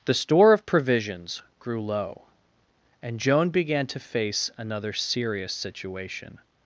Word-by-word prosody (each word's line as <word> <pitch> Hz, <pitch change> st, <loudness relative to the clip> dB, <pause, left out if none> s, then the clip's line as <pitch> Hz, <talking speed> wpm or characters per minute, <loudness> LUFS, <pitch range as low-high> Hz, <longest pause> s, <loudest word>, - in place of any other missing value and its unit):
The 130 Hz, -, +3 dB
store 175 Hz, -, +7 dB
of 215 Hz, -1 st, +4 dB
provisions 110 Hz, -, -1 dB, 0.2 s
grew 120 Hz, -2 st, -6 dB
low, 105 Hz, -1 st, -6 dB, 0.8 s
and 115 Hz, -1 st, -8 dB
Joan 145 Hz, +8 st, +3 dB
began 155 Hz, -5 st, 0 dB
to 140 Hz, -, -8 dB
face 110 Hz, -5 st, -2 dB
another 110 Hz, -2 st, -7 dB
serious 105 Hz, -3 st, -2 dB
situation. 95 Hz, -1 st, -9 dB
115 Hz, 125 wpm, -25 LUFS, 105-140 Hz, 0.8 s, store